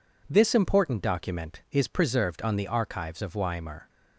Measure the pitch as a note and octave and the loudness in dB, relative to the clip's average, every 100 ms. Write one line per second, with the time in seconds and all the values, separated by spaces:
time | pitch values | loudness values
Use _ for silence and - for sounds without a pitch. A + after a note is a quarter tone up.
0 | _ _ - D#3+ A#3 A3+ F#3+ G3+ F#3 A2+ | _ _ 2 4 4 4 4 4 2 0
1 | G#2 F2 - F2 D#2+ - _ C#3 B2+ - | 0 -2 -2 -4 -6 -12 _ -2 0 0
2 | D3+ B2 F#2+ - A2+ G#2 F2+ A#2 A2 F#2+ | 2 2 0 -2 -2 -2 0 -2 -2 -6
3 | E2 D#2+ F#2+ G2+ F#2 E2+ D#2+ D2+ - _ | -8 -6 -6 -2 -2 -4 -8 -12 -16 _
4 | _ | _